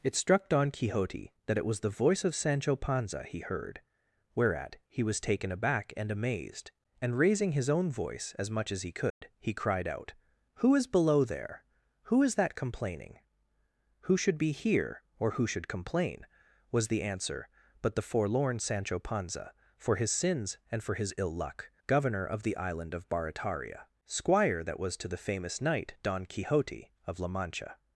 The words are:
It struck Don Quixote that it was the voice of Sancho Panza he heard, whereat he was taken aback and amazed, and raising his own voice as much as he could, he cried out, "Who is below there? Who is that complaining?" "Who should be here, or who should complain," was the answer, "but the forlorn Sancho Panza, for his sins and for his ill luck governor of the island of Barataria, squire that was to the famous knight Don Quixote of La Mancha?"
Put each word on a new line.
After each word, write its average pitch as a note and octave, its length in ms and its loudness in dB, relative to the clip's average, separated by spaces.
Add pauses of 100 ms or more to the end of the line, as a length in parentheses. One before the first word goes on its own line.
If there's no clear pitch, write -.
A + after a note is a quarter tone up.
It C3+ 120 0
struck - 340 4
Don C#3+ 220 4
Quixote - 600 -2 (140)
that G#2+ 140 2
it - 60 0
was A2 160 0
the G#2+ 80 0
voice C#3 340 4
of F3 100 2
Sancho C#3+ 420 2
Panza A#2 520 -2
he E2+ 140 -8
heard, - 400 -6 (520)
whereat F2 440 2 (100)
he - 160 -2
was G#2+ 160 0
taken G2 320 0
aback A2 440 -2
and G#2+ 140 -4
amazed, G#2 640 -4 (280)
and B2 200 0
raising G3 320 4
his C#3 180 2
own E3 220 2
voice E2+ 480 -4
as G2 100 -2
much A2 220 -2
as G2 100 -4
he F2 100 -6
could, - 380 -4 (100)
he A2+ 140 -2
cried F#2 340 0
out, - 260 -6 (420)
"Who B3+ 180 6
is C#4 140 4
below D#3 360 6
there? D#2+ 420 -4 (400)
Who B3+ 180 6
is C4 100 4
that - 220 2
complaining?" F#2 640 -6 (880)
"Who F#3 120 4
should E3+ 220 2
be D#3 140 2
here, C3 500 0 (160)
or A2+ 120 2
who B2 140 2
should F#2+ 220 -4
complain," G#2 580 -4 (460)
was A2+ 160 2
the G#2 160 0
answer, F#2+ 440 -6 (360)
"but A2+ 120 0
the - 120 0
forlorn A#2+ 500 2
Sancho G2 400 -2
Panza, F#2 560 -6 (240)
for A2 200 2
his A2 140 0
sins D3 460 0 (140)
and A2+ 120 -2
for G2+ 120 -2
his G2 240 -2
ill F2 160 -2
luck D#2+ 340 -6 (160)
governor B2+ 400 2
of G#2+ 160 -4
the G#2+ 160 -2
island E2+ 380 -4
of F2 120 -8
Barataria, D#2+ 800 -4 (220)
squire E3 560 2
that E2 160 -4
was F#2 180 -4
to - 100 -8
the F2 180 -6
famous F#2+ 360 -4
knight C#3 400 -2
Don F#2+ 240 -2
Quixote - 680 -2 (140)
of F2+ 140 -6
La F2+ 80 -2
Mancha?" F2+ 500 -6 (180)